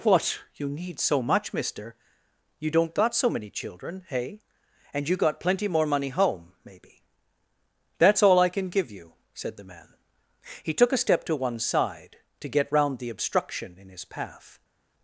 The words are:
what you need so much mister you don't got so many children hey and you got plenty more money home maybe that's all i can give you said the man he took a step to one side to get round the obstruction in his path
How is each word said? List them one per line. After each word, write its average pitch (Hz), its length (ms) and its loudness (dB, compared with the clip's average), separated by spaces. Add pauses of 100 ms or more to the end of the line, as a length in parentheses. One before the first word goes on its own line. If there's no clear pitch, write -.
what - 360 4 (160)
you 143 120 -6
need 160 320 -8
so 139 220 0
much 160 320 0
mister 117 420 -6 (640)
you 156 120 -2
don't 160 240 0
got 233 180 2
so - 160 0
many 110 220 -4
children 131 560 -10
hey 139 340 -6 (540)
and 143 120 -2
you 175 80 2
got 165 240 2
plenty 190 280 0
more 160 180 2
money 143 240 -2
home 127 440 -2 (120)
maybe - 380 -20 (960)
that's 202 240 6
all 190 160 8
i 180 100 4
can 185 220 -4
give 175 200 -2
you 87 220 -14 (220)
said 107 240 -8
the 95 120 -16
man 85 260 -20 (680)
he 160 80 -4
took 240 220 4
a - 100 0
step - 220 2
to 160 100 0
one 123 240 -2
side 92 560 -2 (240)
to 143 80 -10
get 131 240 0
round 147 280 2
the 120 100 -6
obstruction 104 680 -4
in 95 120 -18
his 90 160 -16
path - 520 -12 (460)